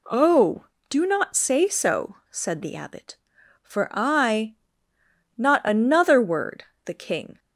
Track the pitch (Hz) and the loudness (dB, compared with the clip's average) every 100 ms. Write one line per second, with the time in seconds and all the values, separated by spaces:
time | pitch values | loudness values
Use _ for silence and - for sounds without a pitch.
0 | - 226 320 330 180 - _ _ _ 285 | -4 2 4 4 2 0 _ _ _ -2
1 | 370 403 - - - 269 392 - 185 98 | 0 0 -2 -4 0 0 0 0 0 -2
2 | - - _ - - 165 151 147 147 - | -6 -14 _ -8 -6 -6 -8 -10 -14 -16
3 | - - _ _ _ _ _ 208 196 - | -20 -20 _ _ _ _ _ -4 -2 -2
4 | 247 302 240 214 220 _ _ _ _ _ | 0 0 2 0 -4 _ _ _ _ _
5 | _ _ _ - 262 285 - 208 240 320 | _ _ _ -2 2 2 2 2 4 4
6 | 349 269 196 156 - - - _ - - | 4 4 4 -2 -4 -12 -20 _ -14 -14
7 | - 151 - - _ | -8 -8 -8 -20 _